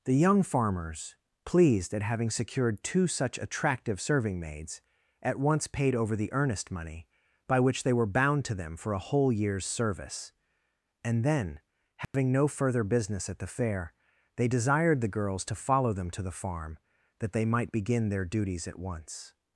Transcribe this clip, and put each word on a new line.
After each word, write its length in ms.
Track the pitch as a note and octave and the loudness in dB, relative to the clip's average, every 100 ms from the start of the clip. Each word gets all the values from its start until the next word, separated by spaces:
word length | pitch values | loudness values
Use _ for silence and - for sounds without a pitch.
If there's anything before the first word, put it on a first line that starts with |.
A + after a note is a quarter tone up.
The 120 | - C3+ | 2 4
young 240 | F3+ G3+ | 6 6
farmers, 720 | F3+ C3+ A2 F2+ E2 D#2 - - _ _ | 4 2 2 0 -4 -10 -14 -18 _ _
pleased 480 | - F3 E3+ G#2 F2 | 0 6 6 6 0
at 80 | G#2+ | -4
having 300 | G#2 A2+ A2+ | -2 -2 -2
secured 520 | - A2+ - A#2+ G#2 | -2 -4 0 0 0
two 220 | - F#3 | -2 2
such 320 | F#3 - B2 - | 2 0 -2 -4
attractive 640 | G#2 - D3+ B2+ - F#2+ | -8 -2 -2 -2 -4 -6
serving 380 | - D3 A2 F2+ | 0 0 0 -4
maids, 420 | D#2+ D2+ D#2+ - _ _ _ _ | -6 -10 -12 -14 _ _ _ _
at 180 | B2 B2 | -4 0
once 280 | C#3+ D#3 - | 2 2 0
paid 260 | B2+ C#3 | 0 2
over 220 | A#2+ A2 | 2 0
the 180 | G#2+ G#2 | 0 -2
earnest 380 | C3+ C#3+ F#2+ - | 0 0 -2 -6
money, 360 | F2+ D#2+ D#2+ - _ _ _ - | -8 -8 -12 -16 _ _ _ 0
by 120 | C3 | 4
which 240 | B2+ C3 | 4 2
they 100 | C3+ | 2
were 140 | A#2+ A2 | 2 2
bound 360 | B2+ C#3 D3 | 2 2 2
to 100 | - | -2
them 220 | F#2+ D#2+ E2 | -6 -6 -8
for 160 | G#2+ | -4
a 120 | G2 | -4
whole 260 | - C#3+ C3+ | 0 2 4
year's 340 | G#2+ G#2 G2 | 2 0 -2
service, 680 | - - A2+ E2+ C#2 - - _ _ _ _ _ _ _ | -4 -2 -2 -2 -8 -12 -14 _ _ _ _ _ _ _
and 200 | A#2+ A#2 | -2 2
then, 360 | B2 D3+ F2+ D2+ _ _ _ - | 2 0 -2 -8 _ _ _ -16
having 340 | - C#3 B2+ | -4 0 2
no 160 | C3 D3 | 4 2
further 360 | - C3+ B2 | 2 0 2
business 460 | G2+ A#2+ G#2 G2+ - | 2 0 0 -4 -6
at 80 | F#2 | -8
the 80 | |
fair, 480 | F#2 - A#2+ G2 E2 _ _ _ _ - | -10 -4 -2 -2 -6 _ _ _ _ -2
they 100 | B2 | 0
desired 540 | B2 A#2 D3 E3+ C#3+ | 2 2 4 4 2
the 140 | A2+ | 0
girls 300 | G#2+ G2+ F#2+ | -2 -2 -2
to 100 | - | -6
follow 380 | G#2 - C3+ B2+ | -6 0 2 2
them 160 | G2 F2 | 0 -4
to 140 | - | -6
the 80 | F#2 | -8
farm, 480 | - G2 E2+ D#2 D#2 _ _ _ _ | -6 -8 -6 -8 -12 _ _ _ _
that 140 | A2+ | -4
they 120 | A2 | 0
might 260 | A2+ A#2 A2 | 2 0 0
begin 380 | A2+ G2 A#2+ A2 | -2 0 0 2
their 160 | G2 | 0
duties 420 | F2+ A2 G2 F2 F2+ | 0 0 0 -2 -6
at 120 | - | -8
once. 560 | F#2 E2 D2+ - - _ _ | -8 -8 -12 -16 -16 _ _